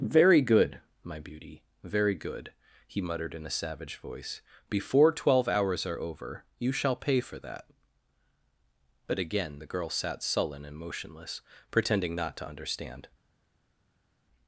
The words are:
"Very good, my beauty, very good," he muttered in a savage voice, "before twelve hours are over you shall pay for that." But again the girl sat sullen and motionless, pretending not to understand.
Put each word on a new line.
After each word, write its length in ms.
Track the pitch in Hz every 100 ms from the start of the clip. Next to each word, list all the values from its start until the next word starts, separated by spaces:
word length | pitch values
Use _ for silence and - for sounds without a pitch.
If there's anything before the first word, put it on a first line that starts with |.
"Very 400 | - 156 180 170
good, 400 | 117 110 78 - _ _
my 160 | 87 78
beauty, 440 | 78 78 - - _ _
very 320 | 90 104 104
good," 400 | 95 82 69 - _ _ _ _
he 140 | 104
muttered 340 | 90 82 80
in 100 | 80
a 140 | 78 -
savage 380 | 82 78 73 -
voice, 440 | 69 64 - - _ - _
"before 440 | 104 - 139 156
twelve 360 | 156 151 131 117
hours 380 | 101 98 90
are 140 | 90 85
over 440 | 82 80 62 - _ _
you 140 | 123
shall 240 | 131 139
pay 260 | 123 - 131
for 180 | - -
that." 320 | 65 - - _ _ _ _ _ _ _ _ _ _ _ _ _ -
But 120 | 90
again 400 | 82 104 82 71
the 60 | 78
girl 240 | 90 82
sat 340 | - 87 76
sullen 400 | - - 82 71
and 140 | 73 76
motionless, 640 | 82 - - 78 80 - _ - _
pretending 460 | - - 104 87 85
not 220 | 82 -
to 100 |
understand. 640 | 71 76 78 - 69 65 - _ _ _ _ _ _ _ _ _ _ _ _ _